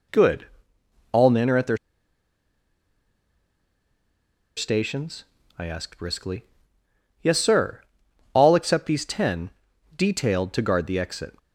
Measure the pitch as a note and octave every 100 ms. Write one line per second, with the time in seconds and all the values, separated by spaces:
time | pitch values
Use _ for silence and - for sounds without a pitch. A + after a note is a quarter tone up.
0 | _ - C#3+ D2+ - - _ _ _ _
1 | _ A2+ B2+ A#2 B2 B2+ B2+ A2+ _ _
2 | _ _ _ _ _ _ _ _ _ _
3 | _ _ _ _ _ _ _ _ _ _
4 | _ _ _ _ _ - - A2 G#2+ C#3
5 | D#3+ - _ _ _ - E2+ E2 - -
6 | F2 - F#2+ F#2+ _ _ _ _ _ _
7 | _ _ D#3+ E3 - G#3 A2 - _ _
8 | _ _ _ C3 D3 E3+ - D#3+ - D3
9 | - - E3 E2+ F2 _ _ _ _ -
10 | G3 F#3+ B2 F#2 F#2 - G#2+ F2+ E2 F2+
11 | F2+ - - _ _